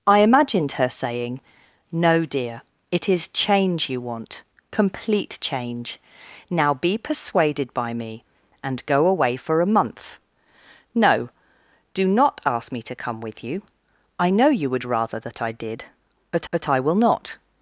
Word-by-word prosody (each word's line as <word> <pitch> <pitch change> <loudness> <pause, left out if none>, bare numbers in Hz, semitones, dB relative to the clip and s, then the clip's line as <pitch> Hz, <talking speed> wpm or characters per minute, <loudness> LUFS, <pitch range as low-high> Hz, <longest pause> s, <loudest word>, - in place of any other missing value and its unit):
I 200 +1 +8
imagined 215 - +5
her 130 -1 +1
saying: 120 +1 -4 0.5
"No, 165 -1 +3
dear, 120 -6 -5 0.3
it 175 -1 0
is 180 -4 +2
change 190 -7 +2
you 125 -1 -4
want; 115 -2 -9 0.3
complete 210 0 -1
change. 120 -4 -4 0.5
Now 150 -5 +3
be 175 +9 0
persuaded 160 - 0
by 120 -2 -3
me, 115 0 -8 0.4
and 130 -2 -5
go 145 +1 +3
away 155 -10 +3
for 160 +5 0
a - - +3
month. 210 0 0 0.8
No, - - +4 0.6
do 190 -1 +1
not 255 +10 +3
ask 120 +2 -1
me 120 -3 -6
to 125 - -6
come 120 -2 -7
with 115 0 -11
you. 175 - -6 0.6
I 175 0 +3
know 230 +9 +6
you 230 - +1
would 130 -1 -2
rather 115 -2 -2
that 115 +1 -10
I 115 -1 -2
did, 115 0 -9 0.5
but 170 - -1
but 170 -3 -3
I 135 -2 +3
will 155 +6 +1
not. 230 +2 +2
145 Hz, 155 wpm, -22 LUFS, 120-190 Hz, 0.8 s, I